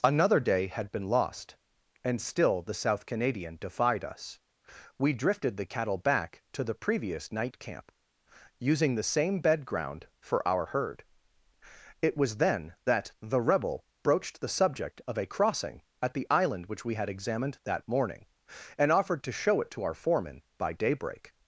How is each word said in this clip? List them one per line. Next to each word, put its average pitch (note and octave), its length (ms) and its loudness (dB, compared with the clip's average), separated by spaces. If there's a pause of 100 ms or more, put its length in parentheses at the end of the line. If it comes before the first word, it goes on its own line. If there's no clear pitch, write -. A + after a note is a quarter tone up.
Another E3 360 6
day F#2+ 260 4
had G2+ 260 -6
been G2 180 -4
lost, - 480 -2 (460)
and B2 160 0
still G#2+ 440 0
the G2+ 100 -6
South G#2+ 320 -2
Canadian A2 560 -4
defied A2+ 420 0
us. - 360 -12 (580)
We D3 140 2
drifted B2+ 460 0
the G2+ 80 -4
cattle A2 320 -2
back G#2 440 0 (120)
to C3+ 100 -4
the A2 120 -2
previous A2 580 -2
night A2+ 260 -4
camp, D2+ 320 -12 (680)
using C#3 360 2
the A2 80 0
same E3+ 380 0
bed D#3 240 2
ground D#2+ 420 -4 (140)
for - 260 0
our F2+ 200 2
herd. G#2+ 360 -4 (1000)
It D#3+ 140 2
was B2 220 0
then G#2+ 380 0 (100)
that A#2 340 0
The A#2 220 0
Rebel A2+ 420 0 (180)
broached - 380 2
the - 160 -6
subject D3 500 0
of A2+ 120 -4
a G2 100 -2
crossing - 560 -2 (180)
at B2+ 120 -2
the C3+ 180 -6
island C3+ 360 2
which G#2+ 180 -8
we A#2 100 -2
had G#2 140 -2
examined A2+ 560 -4
that F#2 220 -4
morning, A#2 380 -2 (520)
and D3 160 4
offered F3+ 300 0
to B2 100 -6
show G3 260 2
it - 120 -2
to G#2+ 120 -6
our E2+ 100 -2
foreman F2 500 -2 (140)
by E2 140 -2
daybreak. G#2+ 600 -2 (140)